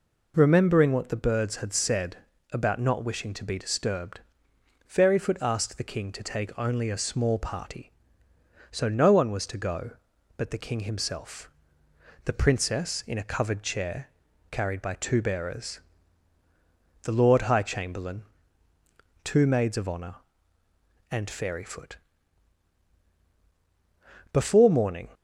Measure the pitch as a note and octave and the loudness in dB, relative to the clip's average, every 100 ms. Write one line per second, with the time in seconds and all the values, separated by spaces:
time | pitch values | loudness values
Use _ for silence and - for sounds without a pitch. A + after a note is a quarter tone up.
0 | _ _ _ D#3+ D3 E3+ F#3 E3+ D3 C3 | _ _ _ 4 6 8 6 6 6 4
1 | - A#2 A#2+ A2 G#2+ - G#2 - - G#2 | -2 -2 0 0 -2 -4 -4 -4 0 -2
2 | F2+ - _ _ _ B2 A2+ G2+ B2+ B2 | -2 -10 _ _ _ -2 0 0 0 0
3 | A#2 - A2 G2 G2 F#2+ - - A2+ F#2 | -4 -6 -8 -8 -6 -6 -4 -4 -2 -4
4 | F2 - - _ _ _ _ _ _ - | -6 -14 -20 _ _ _ _ _ _ 4
5 | F#3 G3 G3 F3+ B2 A2+ - - - A#2 | 4 4 0 -2 -2 -2 -4 -6 -8 -6
6 | G2 - G2+ A2 G#2 - A#2 A#2+ A2+ G2+ | -8 -10 -8 -6 -6 -4 -4 -2 -2 -4
7 | - B2 A#2 A2+ - F#2 - - - _ | -4 -2 0 0 -2 -6 -10 -16 -18 _
8 | _ _ _ _ _ _ - - A2+ A2 | _ _ _ _ _ _ -16 -4 -2 4
9 | E3 G3 A#2+ G2+ - G2+ G2+ E2+ A#2 - | 6 6 4 -4 -6 -6 -4 -4 -8 -16
10 | _ _ _ - A2 A2+ - A#2 G2+ G#2+ | _ _ _ -8 -6 -6 -6 -6 -4 -6
11 | - F2 - - - _ _ _ _ _ | -6 -8 -10 -18 -20 _ _ _ _ _
12 | - - - - - C3 - A2+ E3+ - | -20 -8 -6 2 2 2 0 -4 -4 -8
13 | - A2+ G2+ - A2+ G#2 - - F2+ B2+ | -6 -8 -6 -4 -2 -2 -4 -6 -6 -8
14 | - _ _ _ _ - G2+ G2 G2 F#2 | -12 _ _ _ _ -6 -4 -4 -6 -8
15 | - A#2+ G#2+ F#2 F2 A#2+ - - _ _ | 0 0 0 -4 -6 -8 -12 -14 _ _
16 | _ _ _ _ _ _ _ _ _ _ | _ _ _ _ _ _ _ _ _ _
17 | - A2+ B2 B2+ A#2+ A#2 G2+ - F2+ F2+ | -2 4 6 6 4 0 0 -6 -8 -8
18 | F2+ G2 G#2 _ _ _ _ _ _ _ | -8 -10 -14 _ _ _ _ _ _ _
19 | _ _ - D3 C#3 B2+ A#2 A2 F#2+ F2 | _ _ 0 4 4 4 2 -2 -4 -6
20 | F2 - _ _ _ _ _ _ _ _ | -10 -16 _ _ _ _ _ _ _ _
21 | _ A#2+ G2+ - G2 E2+ F#2 - - - | _ -6 -6 -6 -6 -6 -10 -14 -16 -20
22 | _ _ _ _ _ _ _ _ _ _ | _ _ _ _ _ _ _ _ _ _
23 | _ _ _ _ _ _ _ _ _ _ | _ _ _ _ _ _ _ _ _ _
24 | - - - C#3 - G3+ A#3 D3 G#2 E2+ | -20 -20 -2 -2 4 8 8 6 2 -4
25 | - - | -14 -18